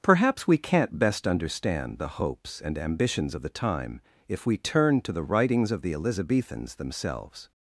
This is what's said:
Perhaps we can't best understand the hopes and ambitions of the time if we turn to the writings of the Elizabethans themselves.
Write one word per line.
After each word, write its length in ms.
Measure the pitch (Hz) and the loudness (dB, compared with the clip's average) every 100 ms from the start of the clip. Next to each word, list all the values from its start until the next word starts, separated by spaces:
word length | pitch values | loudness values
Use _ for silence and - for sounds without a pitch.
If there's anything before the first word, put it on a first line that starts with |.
Perhaps 460 | - 180 254 - - | 6 6 6 2 4
we 100 | 160 | 4
can't 400 | - 180 131 113 | 6 2 2 2
best 300 | 110 104 101 | 2 2 0
understand 720 | 90 80 - 104 80 62 55 | 0 0 -2 -2 -2 -4 -6
the 80 | 71 | -8
hopes 520 | - 76 64 - - | -2 -4 -4 -12 -10
and 180 | 76 78 | -6 -4
ambitions 580 | 80 80 120 - 73 | -4 0 0 0 -4
of 100 | 71 | -4
the 60 | 65 | -8
time 520 | - 117 80 60 57 _ _ - | -4 -4 -2 -6 -12 _ _ -10
if 180 | 95 120 | -4 -2
we 100 | 107 | -2
turn 440 | - 160 151 135 | 0 2 4 2
to 100 | - | 0
the 140 | 85 | -6
writings 480 | 71 107 123 120 107 | 0 2 2 2 2
of 100 | 107 | -2
the 80 | 90 | -4
Elizabethans 880 | 76 101 101 82 131 - 58 58 - | -2 -2 -2 0 0 -2 -10 -10 -8
themselves. 720 | 67 - 92 60 50 - - _ | -8 -6 -6 -6 -10 -18 -20 _